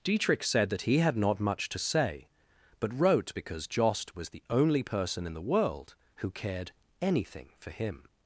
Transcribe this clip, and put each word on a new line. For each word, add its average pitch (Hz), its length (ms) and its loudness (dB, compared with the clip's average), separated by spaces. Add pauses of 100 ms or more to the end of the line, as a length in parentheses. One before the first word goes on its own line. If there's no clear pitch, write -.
Dietrich - 400 2
said 107 260 2
that 101 140 -4
he 131 160 4
had 165 160 2
not 101 240 2
much 101 300 -2
to 113 100 -6
say, 95 480 0 (520)
but 117 180 -2
wrote 156 360 4
because 82 340 -8
Jost - 480 0
was - 140 -8
the - 200 -16
only 139 340 4
person 92 440 -2
in 82 60 -6
the 80 80 -8
world 110 540 -2 (220)
who 98 140 -4
cared 92 420 -6 (280)
anything 131 480 -2 (100)
for - 120 -12
him. 85 360 -6 (180)